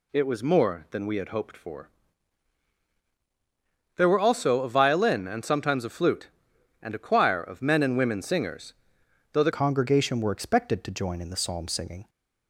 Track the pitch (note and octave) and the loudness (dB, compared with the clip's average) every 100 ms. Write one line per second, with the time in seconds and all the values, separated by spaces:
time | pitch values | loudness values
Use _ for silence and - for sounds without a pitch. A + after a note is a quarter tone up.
0 | _ C#3+ C3+ A#2 C3 F3+ A2 E2+ D2+ G#2 | _ -2 -2 -2 2 4 2 -2 -8 -6
1 | G2+ G#2 F2+ A2 - - E2+ C#2+ - _ | -4 -4 -4 -6 -6 -12 -14 -14 -16 _
2 | _ _ _ _ _ _ _ _ _ _ | _ _ _ _ _ _ _ _ _ _
3 | _ _ _ _ _ _ _ _ _ - | _ _ _ _ _ _ _ _ _ 0
4 | F3+ F#3+ G#3+ B3 D3 B2 C3 B2+ C3+ D#3+ | 2 4 2 2 2 0 2 4 4 4
5 | A3+ B2 F#2 A2 - D3 C#3+ C#3 A2+ - | 2 0 -4 -8 -2 0 0 -2 -4 0
6 | E3+ G#2+ - _ _ _ _ _ A2 G#2+ | 0 0 -8 _ _ _ _ _ -12 -10
7 | - A3+ D3 F2+ - F#2 C3+ D#3 C#3 B2 | 0 2 4 0 -6 -6 0 2 2 2
8 | B2 G2+ - F#3 F#2+ C#2+ - _ _ _ | 0 -2 -2 -2 -2 -8 -18 _ _ _
9 | _ _ _ D3 D3 - C#3 C#3 C3 C#3 | _ _ _ 2 2 2 0 2 4 2
10 | C#3 B2 G#2+ G2 - A#3+ - G#2 - F#2 | 2 0 0 -2 0 0 0 -4 -4 -6
11 | F#2+ F2 E2+ F#2 - F2 E2+ - F2 F2+ | -6 -6 -8 -6 -6 -6 -6 -8 -8 -12
12 | - _ _ _ | -16 _ _ _